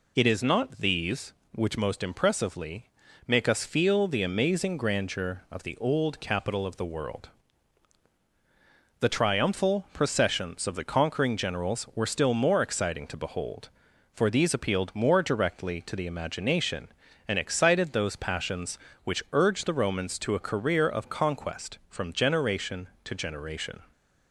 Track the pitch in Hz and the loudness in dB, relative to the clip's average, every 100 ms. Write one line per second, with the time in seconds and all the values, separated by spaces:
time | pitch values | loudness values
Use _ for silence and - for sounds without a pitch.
0 | _ - 120 107 127 190 - - 98 87 | _ 4 4 4 4 2 0 -2 0 2
1 | 85 127 - _ _ - 110 - 104 92 | 0 -4 -8 _ _ -2 0 2 0 0
2 | 92 - 190 - 95 - 80 90 - _ | -4 2 2 2 -4 -4 -10 -10 -14 _
3 | - - - 120 113 110 - 151 180 202 | -20 -18 2 4 4 0 0 2 2 2
4 | 202 127 92 95 147 180 190 170 117 101 | 2 0 0 2 2 2 -2 -2 0 0
5 | 95 - 92 92 _ - - - 123 151 | -2 -4 -4 -6 _ -12 -10 -4 0 0
6 | 156 143 - 101 - 101 95 - 87 80 | 0 -4 -2 0 0 -2 -4 -4 -6 -4
7 | 69 - - _ _ _ _ _ _ _ | -6 -10 -16 _ _ _ _ _ _ _
8 | _ _ _ _ _ _ _ _ _ _ | _ _ _ _ _ _ _ _ _ _
9 | 120 - 110 98 151 - 190 202 - - | 0 2 2 4 2 2 2 2 -4 -2
10 | 143 - 113 - 90 - - 87 78 131 | 0 4 2 2 -4 -6 -6 -4 0 2
11 | 151 - 131 110 98 90 90 117 - - | 2 2 0 0 -2 -2 -2 -2 -6 -4
12 | 110 - 139 117 139 190 117 - 90 80 | -2 2 2 4 4 2 0 -2 -2 -2
13 | 71 78 80 - 64 50 - _ _ _ | -8 -8 -6 -4 -6 -8 -16 _ _ _
14 | _ - 107 120 170 127 - 95 92 104 | _ 0 2 4 2 0 0 0 0 0
15 | 120 185 165 117 90 - 92 85 - 98 | 4 4 2 2 0 0 -6 -6 -6 -6
16 | 87 85 82 - 101 170 - 80 - _ | -6 -6 -6 -4 -2 0 -2 -6 -10 _
17 | - - - 98 - - 165 175 175 117 | -20 -18 -4 -4 -2 4 4 4 2 0
18 | 104 - - 90 - 92 87 - - - | 0 -2 -4 -2 -2 -4 -6 -10 -16 -10
19 | - 92 - 143 190 190 - 156 101 95 | -4 -4 0 2 2 2 -2 0 0 0
20 | 92 - - 101 - 107 127 165 151 107 | -4 -4 -2 -2 0 -2 0 2 2 0
21 | - - 151 - - - - - _ - | -6 0 0 0 -6 -8 -14 -16 _ -8
22 | 87 80 131 165 127 98 - 92 90 _ | -6 2 2 4 2 0 -4 -8 -10 _
23 | - 98 85 76 78 78 - - - _ | -10 -6 -6 -6 -8 -6 -8 -10 -18 _
24 | _ _ _ | _ _ _